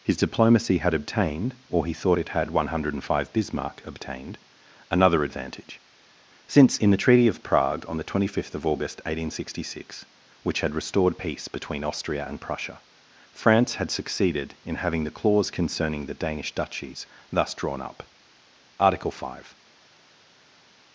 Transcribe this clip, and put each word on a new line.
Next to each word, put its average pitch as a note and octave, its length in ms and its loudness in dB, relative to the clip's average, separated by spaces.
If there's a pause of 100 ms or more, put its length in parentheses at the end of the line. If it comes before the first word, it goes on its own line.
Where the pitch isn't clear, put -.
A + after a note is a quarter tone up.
His - 140 0
diplomacy A2+ 600 4
had F2 140 2
obtained, E2 600 -2 (140)
or E2+ 160 2
he E2 80 -2
thought F2 260 2
it E2 120 -4
had E2 220 -2
one D#2 160 0
hundred D2 360 -4
five D2 300 -2
Bismarck D2 520 -4
obtained, C2+ 520 -10 (520)
another F2+ 340 4
advantage, - 580 -10 (680)
since C3+ 300 6
in G2+ 160 4
the G2 60 6
Treaty B2 300 6
of F#2 160 0
Prague C#2+ 460 2
on E2 80 -4
the D#2+ 60 -4
twenty G2 280 0
fifth - 220 -6
of D#2+ 140 -4
August, D2 400 -2
eighteen D#2+ 240 -4
sixty - 420 -8
six, - 320 -16 (380)
which - 180 -2
had D2+ 140 -2
restored F2+ 440 2
peace D2+ 300 -6
between D2 380 -6
Austria D2 420 -4
and C#2+ 140 -8
Prussia, - 400 -8 (500)
France A2+ 460 4
had F#2 140 -4
succeeded D2 640 -2 (100)
in D#2+ 120 -6
having E2 280 -2
the D2+ 60 -4
clause G#2 400 2
concerning D#2 560 -2
the D2 80 -8
Danish D#2 400 -6
Duchies - 520 -8 (240)
thus E2+ 240 0
drawn C#2 260 -6
up:" - 220 -12 (800)
Article F#2 320 2
five. C2 420 -12 (1400)